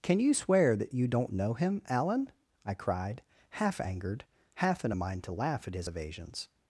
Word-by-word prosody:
"Can 180 Hz, +2 st, +4 dB
you 280 Hz, +5 st, +6 dB
swear 185 Hz, -, +6 dB
that 110 Hz, +5 st, -4 dB
you 125 Hz, -1 st, +2 dB
don't 120 Hz, -1 st, +1 dB
know 100 Hz, +4 st, 0 dB
him, 185 Hz, -, 0 dB
Alan?" 205 Hz, -, +1 dB, 0.3 s
I 100 Hz, -, -2 dB
cried, 95 Hz, +4 st, -3 dB, 0.3 s
half 205 Hz, -3 st, 0 dB
angered, 95 Hz, +5 st, -5 dB, 0.3 s
half 185 Hz, 0 st, +2 dB
in 120 Hz, -, +1 dB
a 105 Hz, -, 0 dB
mind 90 Hz, 0 st, -4 dB
to -, -, -8 dB
laugh -, -, -2 dB
at 95 Hz, -, -7 dB
his 90 Hz, -1 st, -5 dB
evasions. 80 Hz, -2 st, -8 dB
120 Hz, 195 wpm, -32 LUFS, -, 0.3 s, you